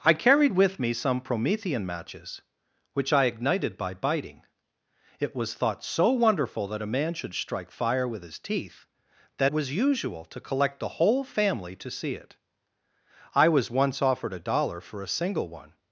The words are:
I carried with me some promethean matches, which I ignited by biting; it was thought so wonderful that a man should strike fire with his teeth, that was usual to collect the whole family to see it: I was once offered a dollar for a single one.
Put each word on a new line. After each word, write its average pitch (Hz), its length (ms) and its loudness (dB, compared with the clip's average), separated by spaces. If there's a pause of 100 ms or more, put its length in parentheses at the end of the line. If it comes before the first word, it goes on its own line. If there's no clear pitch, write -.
I 160 120 8
carried 277 380 4
with 190 280 4
me 120 140 0
some 127 260 0
promethean 127 680 -2
matches, 85 560 -10 (520)
which 135 180 -2
I 139 140 4
ignited 123 520 -2
by 95 160 -4
biting; 117 520 -4 (760)
it - 160 -4
was 120 180 -2
thought 110 300 -2
so 180 260 2
wonderful 202 580 0
that 104 140 -6
a 107 120 -4
man 151 200 0
should 107 200 -8
strike 92 360 -6
fire 127 380 -2
with 107 160 -6
his 85 160 -14
teeth, 151 460 -8 (540)
that 139 120 4
was 147 220 -2
usual 147 540 -2
to - 160 -12
collect 135 380 -2
the - 200 -6
whole 240 240 2
family 139 520 -2
to 123 140 -12
see 135 260 -6
it: - 200 -18 (1000)
I 151 140 6
was 143 220 4
once 131 320 0
offered 127 320 0
a 85 100 -10
dollar 113 380 -2
for 101 200 -10
a 95 60 -8
single 170 400 -2
one. 80 240 -14 (200)